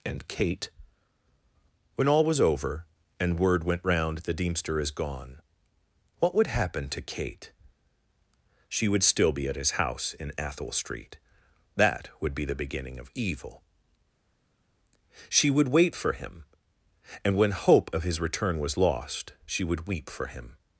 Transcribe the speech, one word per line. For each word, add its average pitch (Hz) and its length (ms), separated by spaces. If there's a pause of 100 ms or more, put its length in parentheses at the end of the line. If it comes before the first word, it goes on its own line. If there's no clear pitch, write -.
And 69 220
Kate? - 440 (1200)
When 135 120
all 151 180
was 156 160
over 76 440 (340)
and 87 200
word 90 260
went 87 200
round, 80 340
"The 82 160
Deemster 82 460
is 73 120
gone," 67 500 (800)
what 180 140
would 214 120
happen 90 420
to 69 140
Kate? - 500 (1160)
She - 180
would 98 160
still 82 280
be 71 140
at 67 100
his 69 160
house 64 420
in 71 240
Athol 73 340
Street. - 460 (580)
That 98 340 (120)
would 73 120
be 73 120
the 67 100
beginning 67 420
of 62 160
evil! 85 480 (1700)
She - 220
would 139 160
wait 156 260
for - 200
him, - 320 (800)
and 101 100
when 104 160
hope 117 420
of 82 100
his 82 180
return 82 380
was 73 180
lost, 73 560 (120)
she - 200
would 82 220
weep 82 220
for - 180
him. 62 300 (220)